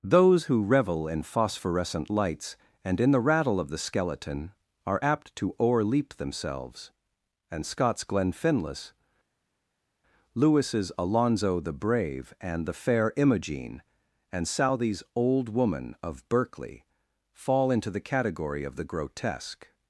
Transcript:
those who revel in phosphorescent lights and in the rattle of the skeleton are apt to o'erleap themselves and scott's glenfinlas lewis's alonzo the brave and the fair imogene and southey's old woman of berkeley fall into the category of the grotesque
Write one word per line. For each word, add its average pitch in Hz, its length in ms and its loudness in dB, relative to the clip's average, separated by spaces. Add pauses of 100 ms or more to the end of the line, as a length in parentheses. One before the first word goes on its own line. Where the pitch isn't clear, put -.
those 180 420 6
who 117 180 2
revel 95 440 2
in 80 140 -2
phosphorescent 87 880 -2
lights 101 480 -2 (260)
and 92 160 0
in 127 120 4
the 135 80 4
rattle 135 400 2
of 73 100 -4
the 78 80 -6
skeleton 78 720 -4 (360)
are 98 140 0
apt 147 340 -2
to - 240 -4
o'erleap 120 540 2
themselves 67 800 -10 (580)
and 80 160 -6
scott's - 380 -2
glenfinlas 95 880 -2 (1400)
lewis's 123 640 2
alonzo 101 640 2
the 78 120 -6
brave 76 680 -4
and 82 260 -4
the 87 60 -6
fair 113 420 2
imogene 73 680 0 (500)
and 90 140 -2
southey's 113 560 0 (120)
old 123 340 2
woman 92 520 -2
of 80 280 -10
berkeley 73 580 -4 (440)
fall 135 380 0
into 113 220 0
the 92 100 -4
category 80 600 -4
of 69 120 -8
the - 100 -6
grotesque - 840 -8 (220)